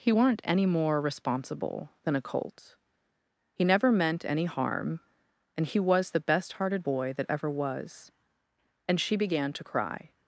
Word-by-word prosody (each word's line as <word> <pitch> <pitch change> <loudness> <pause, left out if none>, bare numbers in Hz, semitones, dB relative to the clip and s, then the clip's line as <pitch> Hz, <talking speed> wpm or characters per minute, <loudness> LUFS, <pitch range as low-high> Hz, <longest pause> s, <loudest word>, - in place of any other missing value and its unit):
He 240 - +5
weren't 230 +1 +5
any 185 +3 +3
more 160 -4 +2
responsible 135 0 -4 0.2
than 155 -3 +1
a 135 - +1
colt. - - -7 0.8
He 180 - +1
never 195 +8 +6
meant 170 -6 +2
any 155 +3 0
harm, 165 +1 -2 0.6
and 160 - +1
he 210 - -1
was 185 -1 +3
the 165 - +1
best 155 +4 +1
hearted 190 -1 -2
boy 130 -3 -2
that 135 0 -4
ever 150 0 -1
was", 145 -2 -5 0.8
and 180 -1 +3
she 215 - +1
began 160 -9 0
to - - -8
cry. - - -4
165 Hz, 165 wpm, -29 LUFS, 145-190 Hz, 0.8 s, never